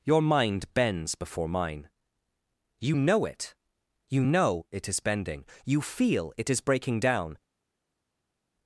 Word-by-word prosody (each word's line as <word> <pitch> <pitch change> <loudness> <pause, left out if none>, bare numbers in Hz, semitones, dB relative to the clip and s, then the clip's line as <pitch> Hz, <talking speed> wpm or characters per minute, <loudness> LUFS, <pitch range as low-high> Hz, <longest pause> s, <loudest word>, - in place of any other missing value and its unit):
Your 155 +2 +5
mind 120 -11 +2
bends 105 -11 +1
before 85 -2 -6
mine. 80 -4 -4 0.9
You 150 +5 0
know 185 +10 +4
it! - - -8 0.6
You 135 0 +2
know 135 - +3
it 100 +1 -7
is 95 - +1
bending. 95 -10 -3 0.2
You 140 +3 +2
feel 245 - 0
it 115 +4 -4
is 130 -4 +3
breaking 130 -3 0
down!" 105 - 0
120 Hz, 130 wpm, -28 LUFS, 90-140 Hz, 0.9 s, Your